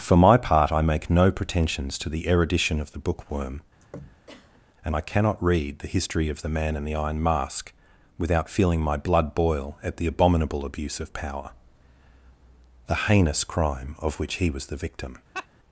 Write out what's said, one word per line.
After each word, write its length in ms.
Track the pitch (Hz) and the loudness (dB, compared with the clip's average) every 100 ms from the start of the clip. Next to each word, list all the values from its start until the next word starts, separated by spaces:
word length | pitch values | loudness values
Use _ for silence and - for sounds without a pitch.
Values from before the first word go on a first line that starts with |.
For 160 | - 87 | 6 6
my 180 | 92 | 8
part, 360 | 123 - 78 73 | 6 4 2 4
I 100 | 78 | 2
make 300 | 80 78 - | 2 0 2
no 180 | 85 95 | 4 4
pretensions 680 | - - 90 80 - 69 - | 2 -4 0 0 -2 -6 -6
to 100 | - | -6
the 180 | 80 82 | -6 0
erudition 540 | 87 80 90 - 78 | 2 2 0 0 -2
of 100 | 73 | -4
the 80 | 73 | -6
bookworm, 600 | 90 82 - 71 67 71 _ _ _ - - _ - - _ _ _ _ | -6 -6 -8 -8 -6 -10 _ _ _ -18 -18 _ -20 -20 _ _ _ _
and 100 | 87 | -4
I 80 | 78 | -4
cannot 420 | - 104 107 98 | -2 0 0 0
read 360 | 87 87 71 73 | 2 2 0 -8
the 80 | - | -4
history 420 | 95 - 85 78 | -4 -2 -2 -2
of 140 | 73 | -4
the 60 | 76 | -4
Man 260 | 78 78 | -2 -2
in 80 | 76 | -2
the 140 | 73 78 | -4 -4
Iron 260 | 76 78 | -4 0
Mask 480 | 82 78 67 - - _ _ _ _ - | 0 0 -2 -10 -14 _ _ _ _ -6
without 300 | 85 82 78 | 0 0 0
feeling 320 | - 90 82 | 2 2 2
my 160 | 76 71 | 0 -2
blood 360 | 90 85 76 | 2 2 2
boil 460 | - 82 73 69 - | 0 0 0 -4 -8
at 160 | 92 - | -10 -4
the 100 | 82 | -4
abominable 580 | 73 90 82 78 73 | 4 4 4 2 -4
abuse 340 | 69 69 73 - | -6 -8 -8 -8
of 140 | 78 | -10
power, 380 | - 76 69 67 - - _ _ _ - - - _ _ - - - - | -8 -8 -8 -12 -20 -20 _ _ _ -20 -20 -20 _ _ -20 -20 -20 -4
the 200 | 85 - | -2 4
heinous 380 | 104 82 73 | 4 4 0
crime 500 | - - 78 67 65 - | -4 0 0 -2 -10 -6
of 180 | 80 - | -6 -4
which 160 | 76 | -8
he 160 | - 87 | -2 -2
was 160 | 69 - | -2 -10
the 100 | 71 | -10
victim. 420 | 82 - 67 64 _ - - _ _ | -10 -10 -14 -16 _ -14 -14 _ _